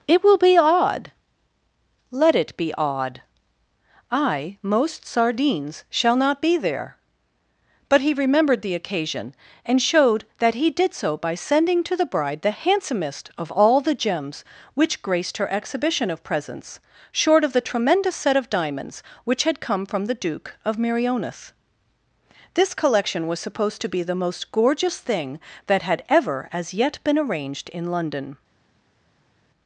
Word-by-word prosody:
"It 350 +5 +5
will 405 -1 +8
be 365 0 +6
odd." 345 +5 +4 1.0
"Let 310 +6 +4
it - - -1
be 160 -2 -3
odd. 135 -4 -3 0.9
I 155 +7 -1
most 225 +11 -1
sardines 230 - -1
shall 235 -1 +3
not 275 +2 +1
be 335 +2 +3
there." - - -4 0.9
But 280 0 +6
he 300 +2 +1
remembered 275 -2 +3
the 195 -3 -3
occasion, 165 - -5 0.3
and 250 +2 +2
showed 255 -5 +4
that 230 -1 +3
he 320 +7 +2
did 365 +2 0
so 150 0 -2
by 165 +1 -3
sending 325 - +2
to 365 +2 -2
the 360 -1 0
bride 145 +1 -3
the 205 - +1
handsomest 260 - -2
of 165 -1 -8
all 215 +7 +6
the 310 +2 0
gems 165 - -4 0.3
which 310 +3 0
graced 180 -2 -2
her 200 -2 -2
exhibition 260 - -2
of 165 -1 -6
presents, 155 -3 -6 0.3
short 315 0 +5
of 295 -3 0
the 250 - +3
tremendous 335 +11 +1
set 280 -2 +2
of 265 -4 -2
diamonds 155 -8 -4 0.2
which 250 +1 +1
had 320 -2 0
come 195 -4 -3
from 200 0 -4
the 250 - -2
Duke 175 -10 -7
of 220 +1 -2
Merioneth. 235 +1 -2 1.0
This 365 +1 +2
collection 205 - +1
was 170 0 -3
supposed 215 0 -4
to 225 - -4
be 180 -1 -2
the 180 +1 -4
most 180 -1 -4
gorgeous 285 +11 +1
thing 155 - -4 0.3
that 195 -2 +2
had 170 -2 -2
ever 325 +6 +2
as 175 0 -5
yet 245 +10 -1
been 295 0 +2
arranged 155 - -4
in 175 0 -7
London. 145 -5 -5
230 Hz, 155 wpm, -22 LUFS, -, 1.0 s, will